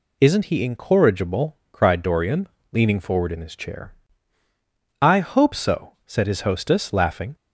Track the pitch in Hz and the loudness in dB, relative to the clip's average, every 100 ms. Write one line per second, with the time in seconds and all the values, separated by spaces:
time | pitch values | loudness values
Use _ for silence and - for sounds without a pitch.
0 | _ _ 139 202 - 156 123 117 - 196 | _ _ 4 4 -2 -4 -4 -8 0 4
1 | 147 95 90 95 156 _ _ - 98 87 | 4 2 -4 -4 -6 _ _ 0 2 2
2 | 90 85 85 165 196 _ _ 113 113 101 | 0 -2 -2 -4 -6 _ _ 0 0 0
3 | - 92 87 82 82 - - - - _ | -2 -2 -2 -6 -12 -14 -14 -12 -16 _
4 | _ _ _ _ _ _ _ _ _ _ | _ _ _ _ _ _ _ _ _ _
5 | 147 190 170 - 294 - - 87 - _ | 4 4 2 2 2 0 -4 -4 -6 _
6 | _ - 101 95 104 92 - 185 - 98 | _ -2 -2 -2 -2 -4 -2 -2 0 -2
7 | 87 - 101 151 _ | -2 -2 -12 -12 _